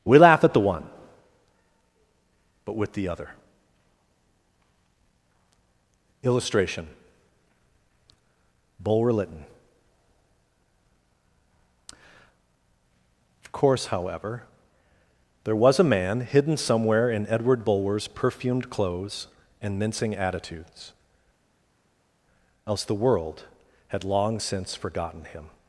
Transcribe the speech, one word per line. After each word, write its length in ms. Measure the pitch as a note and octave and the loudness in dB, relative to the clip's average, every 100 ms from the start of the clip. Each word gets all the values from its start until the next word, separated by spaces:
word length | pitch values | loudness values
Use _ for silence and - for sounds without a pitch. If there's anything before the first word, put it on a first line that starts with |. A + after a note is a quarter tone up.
We 120 | - C#3+ | 8 10
laugh 260 | E3+ D#3 | 10 8
at 100 | E3 | 6
the 60 | A#2+ | 4
one, 240 | G2 E2 - - - - _ _ _ _ _ _ _ _ _ _ _ _ _ _ | 2 -2 -10 -20 -20 -20 _ _ _ _ _ _ _ _ _ _ _ _ _ _
but 100 | - | -10
with 180 | A2 G2+ | -6 -4
the 140 | - F#2 | -4 -6
other. 220 | E2 - - _ _ _ _ _ _ _ _ _ _ _ _ _ _ _ _ _ _ _ _ _ _ _ _ _ _ _ _ | -6 -12 -18 _ _ _ _ _ _ _ _ _ _ _ _ _ _ _ _ _ _ _ _ _ _ _ _ _ _ _ _
Illustration: 640 | B2+ B2 - G#2+ F2+ - D#2+ - _ _ _ _ _ _ _ _ _ _ _ _ _ _ _ _ _ _ | 0 0 0 0 0 -4 -14 -20 _ _ _ _ _ _ _ _ _ _ _ _ _ _ _ _ _ _
BULWER 320 | F#2 A2 A#2 | 0 2 2
LYTTON. 340 | A2 F2 D#2 C#2+ - _ _ _ _ _ _ _ _ _ _ _ _ _ _ _ _ _ _ _ _ _ _ - - - - _ _ _ _ _ _ _ _ _ _ _ _ | 0 -4 -10 -20 -20 _ _ _ _ _ _ _ _ _ _ _ _ _ _ _ _ _ _ _ _ _ _ -20 -20 -20 -20 _ _ _ _ _ _ _ _ _ _ _ _
Of 80 | - | -16
course, 360 | - C#3+ B2+ - | 0 2 2 -2
however, 560 | G2 F2+ E2+ G#2 A#2 - _ _ _ _ _ _ _ _ _ | -6 -6 -8 -10 -12 -16 _ _ _ _ _ _ _ _ _
there 120 | - | -4
was 240 | A2 B2 C3+ | 4 4 6
a 40 | |
man 380 | E3 G2+ F#2 A#2 | 4 2 0 -4
hidden 360 | A#2+ C#3 C#3+ D3+ | 2 2 2 -4
somewhere 520 | - A2+ A2 A2 B2 | 0 0 2 2 0
in 180 | G#2+ G#2 | -2 -2
Edward 380 | A2+ A#2 B2+ | -2 0 0
Bulwer's 420 | A2 G2 G2 G#2 - | 2 0 0 -4 -6
perfumed 640 | - B2+ - B2 B2 B2 | -4 -4 -2 -4 -4 -4
clothes 580 | - F#2+ F2 G2+ - - _ _ _ | -4 -4 -4 -8 -12 -16 _ _ _
and 160 | G#2 G2 | -8 -4
mincing 380 | G#2+ - A2+ | -4 -4 -6
attitudes, 800 | G2 F#2+ F2+ - E2 F2 - - _ _ _ _ _ _ _ _ _ _ _ _ _ _ _ _ _ - | -4 -4 -6 -12 -16 -18 -20 -20 _ _ _ _ _ _ _ _ _ _ _ _ _ _ _ _ _ -6
else 180 | G2+ | -6
the 100 | - | -4
world 500 | G#2 B2 G2+ D#2+ D#2 - _ _ _ _ | -2 0 0 -2 -12 -20 _ _ _ _
had 160 | G2+ | -8
long 360 | F#2+ G2 G#2 A2 | -2 0 0 -4
since 360 | - F#2+ F2+ | -6 -8 -8
forgotten 500 | - F#2+ F2 E2 E2 | -10 -10 -8 -8 -10
him. 200 | D#2 E2 D#2 _ | -18 -18 -20 _